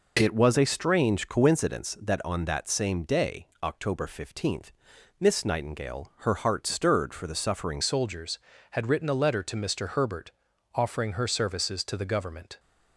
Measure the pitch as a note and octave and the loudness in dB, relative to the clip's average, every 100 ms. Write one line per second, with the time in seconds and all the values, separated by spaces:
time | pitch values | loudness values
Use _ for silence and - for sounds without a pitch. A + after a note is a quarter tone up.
0 | _ - A2 A2 A#2+ A#2+ C3+ - D#3+ F3+ | _ 2 4 6 6 6 2 2 2 4
1 | B2 G2+ - - C#3 E3 - A#1 - - | 4 2 0 4 6 6 0 -4 -8 -8
2 | G2+ G2 E2 F2 D#2+ D2 - - G2+ F2+ | -2 -2 0 -2 -2 -2 -2 -2 0 -2
3 | D#2 D3 D#3 - - _ D#2 - - F#2 | 0 0 0 -6 -16 _ -8 -4 -4 -2
4 | D#2+ - - - D#3 E2 - _ _ - | -4 -8 -12 -4 -4 -4 -10 _ _ -20
5 | - _ G3 - G#2+ D#2+ D2 D#2 C2 B1+ | -20 _ 2 2 -2 -2 -4 -8 -8 -10
6 | - _ A#2 G2+ A#2 G2+ - - E3+ A#2+ | -12 _ -2 2 0 0 -2 0 2 2
7 | C#2 - F2 D#2 - G2 F2+ D2 - C#3 | 0 -8 -8 -4 -2 -2 -4 -2 -2 0
8 | A#2+ F2 E2+ - _ - _ - A2+ D3+ | -2 -6 -10 -10 _ -20 _ -4 0 0
9 | D#3+ C3 D3 A2+ F2+ A2 G2+ - F#2+ - | 0 2 2 0 -4 -4 -4 -4 -4 -2
10 | B2+ E2+ - _ _ _ _ - A#2 - | -2 -4 -12 _ _ _ _ -2 -2 0
11 | A2 F#2 A#2+ - G#2 F2+ - F#2+ - G2 | -2 -2 -2 0 -2 -2 -4 -4 -6 -6
12 | G2 G#2+ F#2 E2 F#2 - _ _ _ | -2 -2 -2 -12 -16 -20 _ _ _